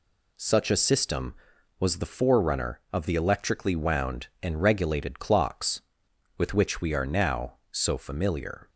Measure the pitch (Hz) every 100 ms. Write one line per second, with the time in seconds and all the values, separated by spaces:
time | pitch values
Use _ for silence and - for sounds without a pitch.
0 | _ _ _ _ - 110 - 101 - 135
1 | - 71 64 - _ _ _ _ 92 90
2 | 98 - 127 123 80 67 60 - _ 92
3 | 80 82 85 101 - 113 101 85 80 76
4 | 65 62 - _ 90 78 101 104 82 76
5 | - - - 104 73 - - - _ _
6 | _ _ _ - 87 101 95 - 85 73
7 | 67 87 87 60 64 _ _ - - 71
8 | - 71 92 76 - - -